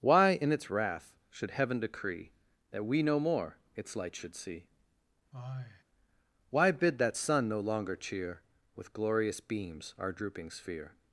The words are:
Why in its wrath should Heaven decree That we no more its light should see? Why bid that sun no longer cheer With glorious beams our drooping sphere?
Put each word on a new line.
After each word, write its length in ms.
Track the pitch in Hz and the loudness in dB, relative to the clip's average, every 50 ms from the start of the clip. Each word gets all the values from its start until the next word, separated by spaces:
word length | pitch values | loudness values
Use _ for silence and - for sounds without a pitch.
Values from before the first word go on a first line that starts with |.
Why 380 | - 123 156 180 196 190 180 - | 6 8 8 8 8 6 4 2
in 140 | 143 143 | 2 0
its 180 | 151 147 - - | 0 0 -2 -2
wrath 460 | 98 104 110 98 85 82 - - _ _ _ _ | -2 0 0 0 -4 -6 -10 -18 _ _ _ _
should 220 | - - 117 98 | -8 -8 -8 -6
Heaven 300 | - - 135 120 127 120 | 0 -2 0 0 0 -4
decree 500 | 110 107 - - - 101 87 82 85 - _ _ _ _ _ _ _ _ | -4 -6 -6 -6 -6 -6 -6 -6 -12 -16 _ _ _ _ _ _ _ _
That 160 | - 101 107 | -8 -6 -2
we 160 | 110 135 156 | 0 2 2
no 160 | 151 151 147 147 | 4 4 2 2
more 380 | 147 165 170 120 87 78 - _ _ _ _ | 2 0 0 0 -2 -6 -10 _ _ _ _
its 220 | - 101 - - | -12 -12 -8 -6
light 180 | 107 90 87 - | -6 -6 -6 -8
should 220 | - - 85 - | -10 -14 -12 -12
see? 320 | - - 98 85 82 - _ _ _ _ _ _ _ _ _ _ _ _ _ - 127 123 127 131 131 123 110 - - _ _ _ _ _ _ _ _ _ _ _ _ _ _ | -12 -10 -10 -12 -12 -14 _ _ _ _ _ _ _ _ _ _ _ _ _ -16 -12 -10 -8 -8 -10 -10 -12 -16 -20 _ _ _ _ _ _ _ _ _ _ _ _ _ _
Why 200 | - 143 175 190 | 4 6 6 6
bid 280 | 165 - 175 175 139 123 | 6 6 4 2 4 4
that 180 | 127 113 - | 2 2 2
sun 320 | - - - 151 143 120 | -2 0 2 4 4 4
no 140 | 110 107 107 | 2 0 0
longer 340 | 101 104 107 110 101 92 92 | 0 0 0 0 -2 -4 -6
cheer 480 | - - - 104 95 90 87 87 - _ _ _ _ _ _ _ | -6 -6 -6 -6 -4 -6 -6 -8 -12 _ _ _ _ _ _ _
With 180 | - - - | -14 -14 -12
glorious 460 | _ - 107 107 110 110 110 107 - - | _ -4 0 2 2 2 2 0 -2 -4
beams 560 | _ - 113 107 98 87 80 78 - - - | _ -6 -4 -4 -4 -8 -10 -12 -14 -16 -10
our 140 | - 95 95 | -6 -6 -6
drooping 400 | 90 - 107 98 - - 82 82 | -4 -4 -8 -6 -6 -8 -12 -10
sphere? 460 | - - - - 87 80 73 73 - _ _ _ | -12 -12 -10 -8 -8 -8 -8 -12 -18 _ _ _